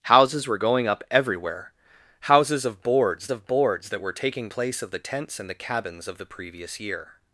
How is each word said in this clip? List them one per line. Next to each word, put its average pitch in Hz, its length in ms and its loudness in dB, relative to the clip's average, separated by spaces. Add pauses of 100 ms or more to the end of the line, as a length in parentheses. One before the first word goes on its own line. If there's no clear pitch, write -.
Houses 131 440 6
were 110 100 -2
going 117 300 2
up 104 240 -2
everywhere, 90 600 0 (480)
houses 143 440 4
of 110 160 -4
boards 117 500 2
of 113 160 -4
boards 127 440 0
that 98 140 -6
were 95 100 -6
taking 127 360 -4
place 123 360 -4
of 104 80 -10
the 92 80 -8
tents - 420 -8
and 95 80 -10
the 92 60 -10
cabins 90 540 -8
of 90 100 -12
the 95 80 -12
previous 87 540 -12
year. 92 320 -8 (220)